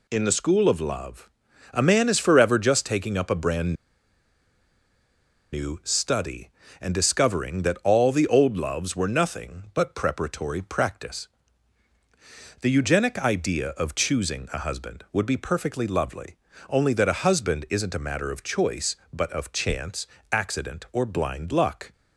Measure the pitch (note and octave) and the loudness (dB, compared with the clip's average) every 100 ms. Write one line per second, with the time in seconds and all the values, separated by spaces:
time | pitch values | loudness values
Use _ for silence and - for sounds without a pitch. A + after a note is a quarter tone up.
0 | _ A2+ G#2+ - - G3 G3 F2 D#2 C2 | _ 0 2 0 2 4 4 2 -2 -6
1 | C2 B1+ - _ _ _ - A#2+ C#3 G#3+ | -10 -16 -20 _ _ _ -6 2 4 4
2 | A#3 G#3+ - D3+ A2 A#2 A2 C#3 - G#2 | 4 2 6 8 8 6 4 2 0 -4
3 | A2 G2 F2+ F#2+ E2+ E2+ E2+ E2 _ _ | 0 -2 0 0 0 0 -2 -4 _ _
4 | _ _ _ _ _ _ _ _ _ _ | _ _ _ _ _ _ _ _ _ _
5 | _ _ _ _ _ D2+ C#2+ D2 - - | _ _ _ _ _ -8 -6 -8 -4 -4
6 | - A#2+ D#2+ B1 - _ - - F#2 E2 | 0 -2 -2 -10 -18 _ -20 -10 -4 0
7 | - - C3+ F2 C2 F2+ F2 F2 G2 A2 | 0 2 2 0 -4 -2 -2 0 2 4
8 | B2+ C#3 D#3 C3 C#3 G2 C#2+ C#2+ F#2 F2+ | 4 2 4 6 4 2 -4 -4 -6 -2
9 | F#2 C3 E3+ - - F2 G#2 - E3+ - | 0 0 -2 -4 -14 -16 -8 -4 -4 -2
10 | D#2+ - D#2+ - D2+ D#2+ G2 - A#2+ - | -4 -2 -6 -6 -6 -6 -6 -2 -2 -2
11 | - - - _ _ _ _ _ _ _ | -12 -12 -14 _ _ _ _ _ _ _
12 | _ _ - - - - B2 C3+ A2+ F3+ | _ _ -20 -20 -20 -4 2 2 4 4
13 | A#3+ - B2+ G2+ F#2+ E2 C2+ - D#2 - | 4 0 0 0 -2 -2 -4 -4 -4 -2
14 | - C3+ F2+ C2+ C2 D2 D2 C2 - A1+ | 0 0 0 -6 -8 -8 -6 -8 -10 -16
15 | - F#2+ G#2+ B2+ - F3 D3+ C3 A2+ F#2 | -4 -2 0 -2 -2 -2 -2 -4 0 0
16 | C#2+ - - - _ - - C#3 C#3+ A2 | -2 -6 -14 -20 _ -20 0 2 4 4
17 | G2+ F2+ F#3 F#3 F#2 D2+ - G2+ G#2 F2 | 2 4 2 2 0 -2 -2 -4 -2 -6
18 | D2 C#2+ C#2 C#2 - - C3 B1 - - | -6 -6 -6 -8 -6 0 0 0 -6 -8
19 | _ - E2+ D#2 - - - C2+ D2+ - | _ -4 -4 -4 -6 -4 -2 -4 -6 -10
20 | - - _ A2 G2 - B1+ D2+ - A#2+ | -12 -18 _ -4 -2 -6 -8 -12 -6 -4
21 | A#2+ F2 C#2+ C2+ E2 D#3 A2 - - _ | -2 -2 -2 -4 -4 0 0 -4 -20 _
22 | _ | _